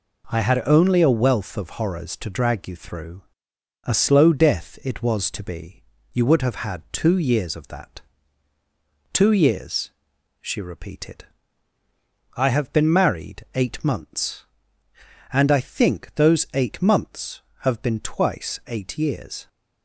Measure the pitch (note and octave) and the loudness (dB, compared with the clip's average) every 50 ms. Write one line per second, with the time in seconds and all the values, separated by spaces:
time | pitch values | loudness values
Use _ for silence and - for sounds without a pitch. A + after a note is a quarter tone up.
0 | _ _ _ _ _ - - A2+ G#2 A2+ B2+ B2 - - D3+ D#3 F3 F#3+ F#3 F3 | _ _ _ _ _ -4 -2 -2 2 2 0 0 2 4 4 4 4 4 4 4
1 | E3+ C#3+ B2 A2 A2+ C3+ B2+ G#2+ F#2+ - - A2 F#2 - - - A#2 G2+ F2 E2+ | 4 4 4 4 4 2 2 0 -2 -6 -8 -8 -8 -8 -6 -6 -4 -4 -4 -6
2 | E2+ E2 - - - G#2+ F#2 - B2 A#2+ A#2+ G#2 - - F2+ - - - F2 E2 | -10 -12 -12 -10 -10 -8 -4 -2 -2 0 -2 -2 -6 -12 -12 -12 -12 -12 -10 -10
3 | D#2+ E2 E2+ F#2+ _ _ _ _ _ _ _ _ _ _ _ _ _ - A2+ - | -10 -10 -14 -16 _ _ _ _ _ _ _ _ _ _ _ _ _ -4 -2 -2
4 | - - C#3 C#3 D#3 E3+ D#3+ B2+ D#3+ D3+ A2 E2 - - - - - C3+ A#2 - | 2 4 6 6 6 6 6 6 4 4 4 0 -4 -12 -20 -8 -8 -8 -6 -2
5 | A#2 A#2+ A2 G#2 F#2 - - - G2+ - F2 E2 E2 F2 - _ _ _ _ _ | -2 -2 -2 -2 -4 -6 -8 -8 -8 -8 -10 -10 -10 -14 -20 _ _ _ _ _
6 | _ _ - A#2+ A#2 B2 D#3+ D#3 C3 B2+ - - - A2 F#2 E2+ - _ - - | _ _ -2 0 4 4 4 2 2 -4 -4 -4 -6 -6 -6 -6 -8 _ -8 0
7 | - D#3+ F#3 F#3+ D#3+ B2+ A#2+ A2 F#2 D#2+ - D#2+ D2 _ D2+ C#2+ - _ _ - | 2 2 2 2 2 2 2 0 0 -4 -8 -10 -12 _ -14 -14 -14 _ _ -20
8 | _ _ _ _ _ _ _ _ _ _ _ _ _ _ _ _ _ _ _ _ | _ _ _ _ _ _ _ _ _ _ _ _ _ _ _ _ _ _ _ _
9 | _ _ - - F#3+ A3 G#3+ G3+ E3 C3 G2+ D#2+ B1+ D2 - - - - _ _ | _ _ 0 2 2 4 4 4 4 2 2 0 -8 -8 -8 -8 -8 -8 _ _
10 | _ _ _ _ _ _ _ _ - - - A2 F#2 F2 E2+ _ - G2+ F2 - | _ _ _ _ _ _ _ _ -12 -10 -8 -8 -8 -10 -10 _ -12 -12 -12 -12
11 | - - - - - _ _ _ _ _ _ _ _ _ _ _ _ _ _ _ | -14 -16 -16 -18 -20 _ _ _ _ _ _ _ _ _ _ _ _ _ _ _
12 | _ _ _ _ _ _ _ - C3 C3+ A#2+ C#3+ C#3 _ - D#3 D#3 D#3 E3 F#3 | _ _ _ _ _ _ _ -2 -2 0 0 0 -2 _ 0 2 2 4 4 4
13 | F#3+ D3+ F#2+ E2 E2 F2 F2+ - - _ _ C3 C3 A#2+ - - - C3+ B2 F2+ | 2 2 0 -2 -10 -14 -14 -16 -18 _ _ -2 -2 -2 -4 -4 -2 -2 -2 -2
14 | - _ _ - - - - - _ _ _ _ _ _ _ _ _ _ _ _ | -6 _ _ -8 -8 -8 -8 -12 _ _ _ _ _ _ _ _ _ _ _ _
15 | - - - - - - - C3 C#3+ C#3 D3 C3+ - - - - B3+ F3 G#2+ - | -20 -20 -20 -20 -16 -4 0 2 4 4 4 2 0 -4 0 2 2 2 2 -2
16 | - - _ - D3 D#3+ E3+ D#3 - - - C#3 C3 G#2+ - - F3 G3+ G#3+ C#3 | -8 -10 _ 4 4 4 4 4 0 -2 -2 -2 -2 -2 -2 0 2 2 4 2
17 | E2+ _ - - - - - - _ _ _ _ - C3+ B2 - - B2 A2+ G#2+ | 0 _ -14 -14 -14 -14 -14 -16 _ _ _ _ -2 -2 -2 0 -2 -2 -2 -2
18 | - - - - F#3 A#2 - - - - - - _ - A#2+ G#2+ G2 - - - | -4 -8 -2 0 0 0 0 -4 -10 -10 -10 -12 _ -8 -8 -6 -6 -8 -6 -2
19 | D#3 D3+ G#2+ D#2+ A1+ - - - - _ _ _ _ _ _ _ | -2 -2 -2 -4 -8 -12 -14 -16 -16 _ _ _ _ _ _ _